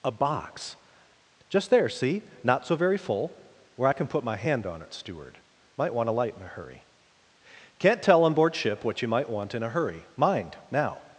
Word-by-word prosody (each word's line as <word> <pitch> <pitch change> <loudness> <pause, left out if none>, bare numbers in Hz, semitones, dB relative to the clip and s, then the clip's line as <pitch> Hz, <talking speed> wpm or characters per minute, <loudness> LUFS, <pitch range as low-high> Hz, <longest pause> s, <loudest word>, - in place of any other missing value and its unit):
"A - - -1
box... - - -4 0.7
just 195 0 +1
there, 250 - +6
see? 180 +12 -2 0.2
Not 125 +2 +2
so 170 - +1
very 180 +4 +2
full... 185 -2 -3 0.4
where 130 +2 +3
I - - +5
can 135 - -3
put 155 -4 -2
my 110 -2 -4
hand 135 -5 -1
on 85 -3 -8
it, - - -18
steward. - - -13 0.4
Might - - -1
want 115 -1 0
a - - 0
light 120 0 -1
in 100 - -18
a 90 - -15
hurry. 65 -6 -16 0.9
Can't 200 +6 +5
tell 170 -4 +7
on 160 -1 +5
board 160 +1 +4
ship 105 -8 -2
what 115 0 -3
you 125 - -2
might 115 +1 0
want 100 -1 -6
in 115 -1 -4
a 115 - -3
hurry. 100 - -3
Mind, - - +1 0.2
now." - - -1
125 Hz, 210 wpm, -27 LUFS, 110-165 Hz, 0.9 s, tell